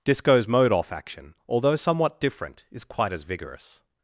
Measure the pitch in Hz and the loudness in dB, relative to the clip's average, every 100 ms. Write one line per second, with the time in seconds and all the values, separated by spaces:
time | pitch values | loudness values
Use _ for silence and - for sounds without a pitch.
0 | - 135 - 127 107 123 127 95 - 82 | 0 0 4 4 4 4 4 2 0 -12
1 | - - 71 _ - 120 139 151 - 165 | -12 -18 -20 _ -4 0 0 0 -2 0
2 | 156 - 139 - 73 - _ 120 - - | -2 -2 -6 -4 -14 -14 _ -16 -12 -4
3 | 104 87 73 92 69 64 - - _ _ | -4 -4 -8 -10 -10 -16 -20 -20 _ _